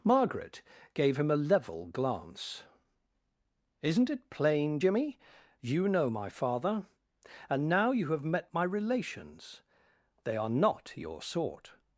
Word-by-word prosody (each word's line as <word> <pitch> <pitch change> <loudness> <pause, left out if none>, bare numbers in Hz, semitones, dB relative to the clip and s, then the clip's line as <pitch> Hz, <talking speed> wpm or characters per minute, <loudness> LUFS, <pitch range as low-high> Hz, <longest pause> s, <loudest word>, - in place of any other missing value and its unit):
Margaret 260 - +3 0.3
gave 140 -2 +3
him 145 +1 +2
a 150 - +5
level 145 - +2
glance. 90 -3 -4 1.2
"Isn't 230 - +4
it 275 -2 -6
plain, 150 0 +2
Jimmy? 230 - +2 0.4
You 160 +11 0
know 175 -9 +3
my 105 -3 -5
father, 180 - -1 0.6
and 140 +1 +1
now 200 +8 +5
you 195 - 0
have 155 -3 -1
met 165 +2 -2
my 170 0 +1
relations. 195 - -3 0.6
They 110 - -2
are 110 +1 -2
not 120 - +2
your - - -10
sort." - - -5
155 Hz, 130 wpm, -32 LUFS, 130-210 Hz, 1.2 s, a